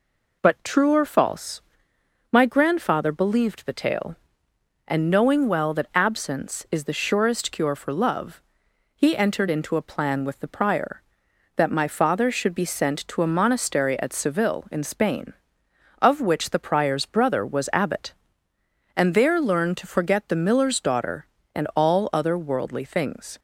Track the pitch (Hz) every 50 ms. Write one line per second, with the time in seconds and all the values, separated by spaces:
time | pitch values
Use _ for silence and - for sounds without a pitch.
0 | _ _ _ _ _ _ _ _ - 175 - _ _ - - 277 277 294 294 302
1 | 294 - - - 131 - - - - - - - _ _ _ _ _ _ _ _
2 | _ _ _ _ _ _ - 240 262 240 - 277 294 330 349 330 - - 160 156
3 | 151 156 151 - 185 202 208 240 233 220 - - - - - - - - - -
4 | - - 170 _ _ _ _ _ _ _ _ _ _ _ _ _ _ - 165 160
5 | 160 165 180 202 226 262 285 294 285 226 185 160 156 156 156 156 143 _ - 180
6 | 185 214 220 - - - 139 - - - - - - _ - 160 147 - 156 -
7 | - - 202 208 220 233 240 - - - - - 160 147 143 - - - 139 170
8 | 240 240 147 - - - - - _ _ _ _ _ _ _ _ _ _ _ _
9 | 277 302 320 - 202 202 202 - 196 185 156 151 156 - 165 156 - - - -
10 | 151 143 139 139 135 139 139 _ - - - - 202 208 185 - - - - -
11 | _ _ _ _ _ _ _ _ _ _ _ - 165 156 - 160 151 151 - -
12 | 165 156 175 190 233 254 240 - - 196 170 180 175 - - - 151 139 143 -
13 | - - - - 170 165 165 175 202 233 254 233 - - - 147 135 135 135 -
14 | - 131 - - - 151 139 185 226 185 - - - - - 156 147 - - _
15 | 220 202 135 - - - - _ _ _ _ _ _ _ _ _ _ _ _ _
16 | - 240 285 302 262 185 160 - - - - 175 - - 160 147 147 139 135 139
17 | - _ - 214 247 262 170 107 101 127 143 143 135 - - 175 202 160 - -
18 | - - _ _ _ _ _ _ _ _ _ _ _ _ _ _ _ _ _ -
19 | 180 180 165 214 247 311 349 349 302 214 180 170 170 175 175 - - - - 190
20 | 175 - 196 208 _ - 170 160 165 190 233 262 269 269 247 - - 143 127 123
21 | - 85 87 151 - _ _ _ _ _ _ - 151 - - 151 156 156 175 190
22 | 214 - - 156 151 165 170 175 165 143 135 131 127 120 127 127 135 - - 180
23 | 147 107 - - - - - -